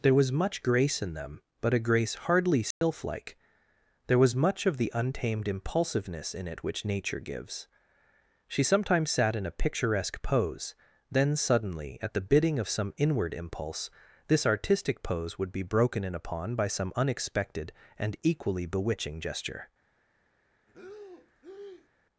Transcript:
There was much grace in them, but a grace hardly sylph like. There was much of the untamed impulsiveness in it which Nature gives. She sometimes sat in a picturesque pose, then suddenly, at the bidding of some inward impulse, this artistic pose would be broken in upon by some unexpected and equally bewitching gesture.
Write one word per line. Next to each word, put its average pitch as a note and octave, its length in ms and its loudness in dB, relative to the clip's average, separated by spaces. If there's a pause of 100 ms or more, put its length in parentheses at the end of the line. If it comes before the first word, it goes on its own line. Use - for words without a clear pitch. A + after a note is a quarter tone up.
There C3+ 140 6
was C3+ 160 4
much E3+ 320 -2
grace B2 400 2
in F2+ 100 -4
them, D2 280 -10 (200)
but A#2 140 2
a A#2+ 40 2
grace A2+ 360 2
hardly F3 480 2
sylph - 400 -2
like. - 340 -8 (720)
There B2 100 6
was B2 180 6
much D#3+ 300 0
of D#3+ 120 2
the B2 180 0
untamed A#2 520 -2
impulsiveness F#2+ 880 -2
in F2+ 140 -6
it E2 160 -8
which - 220 -4
Nature G2+ 340 -2
gives. - 480 -10 (800)
She - 160 0
sometimes F3+ 480 4
sat A2+ 240 2
in G2+ 100 -2
a F2 60 -2
picturesque - 720 0
pose, F2+ 500 0 (380)
then C#3 240 4
suddenly, F#2+ 680 0
at - 140 -6
the G2 60 2
bidding D3+ 360 4
of A2 120 -2
some G2+ 280 -2
inward C3 380 2
impulse, D#2+ 560 -8 (360)
this - 200 4
artistic - 560 0
pose E2+ 340 -4
would F#2 140 -4
be F#2+ 120 -4
broken A2 400 2
in F#2 120 -4
upon E2+ 400 -4
by G#2+ 120 0
some F#2+ 280 -4
unexpected G#2+ 800 -2 (240)
and G#2+ 260 -4
equally G2 440 0
bewitching F#2+ 520 -4
gesture. - 500 -8 (2500)